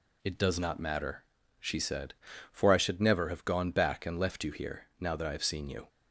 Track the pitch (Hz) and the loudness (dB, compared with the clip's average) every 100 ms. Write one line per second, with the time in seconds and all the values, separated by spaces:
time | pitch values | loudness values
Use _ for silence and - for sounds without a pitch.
0 | _ _ 98 90 98 85 87 - 80 76 | _ _ -8 2 2 2 -2 -2 -2 -2
1 | 69 - _ _ _ _ - 78 - 69 | -4 -8 _ _ _ _ -6 -4 -2 -4
2 | 67 - - - - - 101 92 - 90 | -8 -14 -18 -18 -18 4 8 8 6 2
3 | 107 90 85 85 - 90 90 92 82 67 | 4 4 0 -2 0 0 2 2 2 0
4 | 85 85 92 - 76 - - - - _ | -6 -2 -2 -2 -8 -6 -8 -10 -16 _
5 | 87 78 80 - - 78 71 - - _ | -4 -2 -4 -4 -4 -4 -6 -10 -12 _
6 | _ | _